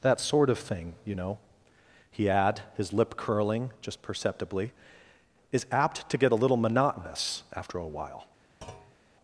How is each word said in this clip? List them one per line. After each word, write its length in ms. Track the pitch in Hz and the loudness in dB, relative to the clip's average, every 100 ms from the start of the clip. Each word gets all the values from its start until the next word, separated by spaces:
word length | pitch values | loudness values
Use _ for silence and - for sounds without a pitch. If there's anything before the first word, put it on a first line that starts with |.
That 180 | 131 120 | 4 2
sort 300 | - 151 139 | 2 4 4
of 100 | 117 | 2
thing, 360 | - 92 85 85 | -2 -8 -8 -12
you 100 | 107 | -8
know," 260 | 98 90 107 _ _ _ _ _ - _ | -6 -6 -8 _ _ _ _ _ -20 _
he 180 | - 101 | 0 2
add, 320 | 98 98 107 - - | 4 4 0 -8 -6
his 160 | 101 | -2
lip 240 | 101 113 - | 2 2 0
curling 560 | - 107 104 113 127 - | -2 0 0 0 -4 -10
just 220 | - - | -14 -12
perceptibly, 720 | - 98 104 - 95 98 113 _ - - - _ _ _ _ | -10 -4 -4 -4 -6 -4 -6 _ -20 -20 -20 _ _ _ _
"is 140 | 127 - | -4 0
apt 380 | 127 156 - - | 0 0 -2 -6
to 80 | 131 | 2
get 140 | 131 | 4
a 40 | 113 | 6
little 200 | 131 123 | 4 4
monotonous 880 | 113 117 143 - 87 - - - - | 2 2 2 -2 -10 -8 -6 -8 -12
after 240 | - - 90 | -14 -10 -8
a 80 | 82 | -8
while." 400 | 76 71 67 - _ _ _ - - - _ _ _ | -10 -10 -12 -20 _ _ _ -20 -20 -20 _ _ _